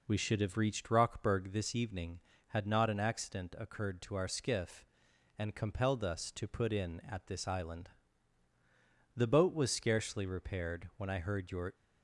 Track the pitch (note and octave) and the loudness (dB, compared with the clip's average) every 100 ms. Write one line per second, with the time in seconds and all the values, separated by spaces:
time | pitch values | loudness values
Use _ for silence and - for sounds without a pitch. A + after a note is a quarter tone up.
0 | - G#2 - G#2+ G2+ A2 G#2+ - - A2+ | 0 0 2 2 2 2 2 0 4 6
1 | A#2 - A2 G2 F#2+ G2+ - A#2+ A#2 F#2+ | 6 4 2 2 0 -4 -2 -2 -2 -4
2 | E2+ E2+ _ _ _ A2 G2+ G#2+ A2+ G2+ | -6 -10 _ _ _ -2 2 4 4 2
3 | G#2+ - - G2 F2+ - A2 - G2+ F2+ | 0 -2 -6 -8 -8 -10 -10 -4 -4 -6
4 | - G2 F#2 - - G#2+ E2+ - - _ | -6 -4 -2 -4 0 0 -2 -12 -20 _
5 | _ _ _ - G#2+ - A2 - C3 C3 | _ _ _ -6 -6 -4 -4 0 0 2
6 | G2 E2+ - - A2 - A2+ G#2 F2 E2 | -2 -4 -8 -8 -8 -2 0 0 -2 -6
7 | - F#2 - F#2 - F#2 E2 E2+ F2 - | -8 -10 -6 -6 -2 -2 -4 -8 -12 -20
8 | _ _ _ _ _ _ _ _ _ _ | _ _ _ _ _ _ _ _ _ _
9 | _ A#2 A#2+ C#3 F#3 D#3 B2+ - A#2 A2 | _ -2 6 6 6 4 0 2 2 2
10 | - - F#2+ F#2 - F#2+ E2+ E2+ F2 - | 2 -4 -4 -4 -4 -4 -2 -6 -10 -8
11 | F#2+ F#2+ E2+ G2+ F#2 F#2 F2+ - _ _ | -4 -4 -2 -4 -4 -4 -6 -8 _ _